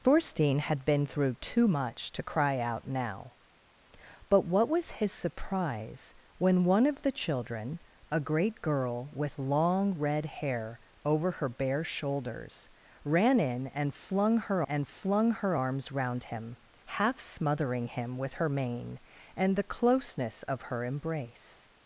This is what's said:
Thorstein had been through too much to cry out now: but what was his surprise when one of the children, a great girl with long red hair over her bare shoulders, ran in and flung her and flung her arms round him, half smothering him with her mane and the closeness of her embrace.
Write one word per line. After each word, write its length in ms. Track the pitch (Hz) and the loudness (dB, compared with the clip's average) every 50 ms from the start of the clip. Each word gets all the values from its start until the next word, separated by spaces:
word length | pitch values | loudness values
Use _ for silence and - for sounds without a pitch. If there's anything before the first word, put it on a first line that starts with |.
| - | 6
Thorstein 560 | 254 285 330 - - - - 156 143 135 147 | 6 6 6 4 0 0 2 2 4 4 2
had 240 | - - 156 135 131 | 0 0 -2 0 2
been 220 | - 147 143 143 | 2 2 2 2
through 300 | 139 - 147 143 131 120 | 0 0 0 0 0 0
too 320 | - - - - 240 240 | -2 -8 -2 2 4 4
much 440 | 220 165 143 135 117 - - - - - | 4 4 2 -2 -4 -6 -8 -10 -8 -8
to 100 | - - | -8 -8
cry 360 | - - 160 147 143 139 131 | -4 0 2 2 2 2 0
out 280 | 117 117 117 - - | 0 -2 -2 -4 -4
now: 460 | 131 135 131 127 110 95 101 - 123 - _ - _ - _ _ _ _ _ - - - - - - - - - - | -4 -4 -2 -2 -4 -6 -8 -12 -16 -18 _ -20 _ -20 _ _ _ _ _ -20 -20 -20 -20 -20 -20 -20 -20 2 4
but 160 | 202 196 - | 4 4 6
what 220 | 165 175 196 226 | 4 2 2 4
was 300 | 240 311 349 330 - - | 4 2 0 0 -2 -2
his 140 | - 214 196 | -2 -2 -2
surprise 1040 | - - - 170 - - - - 196 190 180 147 120 107 107 123 - - - - - - - - _ - | 0 -2 -2 -4 -4 -4 -6 -4 -2 -2 -2 -2 -2 -4 -8 -8 -6 -6 -6 -6 -8 -10 -20 -20 _ 2
when 260 | 180 185 185 180 180 | 4 4 6 6 6
one 220 | 180 185 214 247 | 4 6 6 4
of 160 | 294 285 - - | 4 2 0 -2
the 80 | 277 | -2
children, 680 | - - - - 143 127 113 - 120 110 107 123 160 170 - - - - - - | -2 0 -2 -2 -2 -2 -2 -4 -6 -6 -6 -6 -8 -8 -12 -18 -20 -20 -8 -2
a 80 | 151 160 | -2 -2
great 440 | 143 151 151 156 180 220 214 - - | 0 0 2 2 2 0 0 -2 -2
girl 480 | 160 147 135 127 123 120 120 131 147 151 | 0 0 2 0 0 -2 -4 -6 -8 -4
with 240 | 131 147 139 - | -4 -4 -4 -2
long 560 | - 135 135 139 147 165 175 180 190 196 202 190 | -4 -2 0 2 4 4 4 4 2 2 0 0
red 320 | 151 151 147 147 151 151 | 0 0 0 0 0 -2
hair 540 | 147 - - - 139 127 117 110 110 120 - - - - - - | -4 -6 -4 -4 -2 -2 -2 -4 -6 -10 -12 -18 -20 -20 -6 0
over 240 | 151 151 156 160 185 | 0 0 2 2 0
her 200 | 175 - 151 127 | -2 0 -4 -4
bare 340 | 123 - 139 131 135 147 165 | -2 -2 -2 0 0 0 -2
shoulders, 840 | - - - - 139 139 143 120 123 113 113 110 - - - - - - - - - - - - | -4 -4 -4 -2 -2 -2 -2 -2 -4 -8 -8 -10 -12 -14 -16 -16 -18 -20 -20 -20 -20 -20 -8 -2
ran 360 | 143 156 170 208 247 277 226 | 2 4 4 6 6 4 4
in 280 | 160 127 120 123 131 | 4 2 0 -2 -4
and 260 | 135 - 143 147 143 - | -6 -4 -2 -2 -2 -2
flung 460 | - - - 190 196 202 220 226 233 | -6 -8 -2 0 2 2 4 2 2
her 240 | - - 202 180 | 2 0 0 0
and 260 | 147 - 151 143 143 | 0 0 0 -2 -2
flung 460 | - - - - 190 196 208 226 233 | -4 -8 -6 -2 0 2 4 4 2
her 240 | 220 - - 196 175 | 2 0 0 0 2
arms 340 | 135 131 131 131 139 131 - | 2 0 0 -2 -4 -6 -4
round 360 | 135 139 131 123 123 123 - | -2 -2 -2 0 -2 -4 -6
him, 320 | - 120 110 113 117 123 - - - - - - | -6 -8 -8 -8 -10 -12 -14 -18 -20 -20 -20 -14
half 380 | - - - 202 233 269 - | -10 -2 0 0 0 0 -2
smothering 680 | - - - - 160 147 151 151 151 127 123 123 120 | -2 -4 -2 0 2 0 2 2 0 0 0 -2 -2
him 300 | 117 - 127 120 120 127 | -4 -4 -4 -4 -4 -4
with 160 | 127 135 135 - | -4 -4 -6 -2
her 160 | - 170 156 | -2 0 0
mane 500 | 139 139 131 120 120 120 120 120 123 127 - - - - - - - | 0 0 0 -2 -2 -4 -6 -8 -10 -12 -14 -20 -20 -20 -20 -14 -4
and 220 | - 185 190 196 | 0 2 2 2
the 80 | 196 196 | 2 0
closeness 800 | - - - 240 240 254 262 - - - - 127 110 - - - | -4 -2 2 4 4 4 4 0 -4 -4 -4 -4 -4 -4 -6 -4
of 200 | - 139 - - | -4 -6 -6 -4
her 200 | - 135 117 120 | -6 -4 -4 -2
embrace. 840 | 123 139 147 - 160 165 151 123 113 - - - - - - - - _ - - | -2 -4 -4 -4 -4 -4 -4 -6 -8 -10 -8 -8 -8 -8 -8 -10 -16 _ -20 -20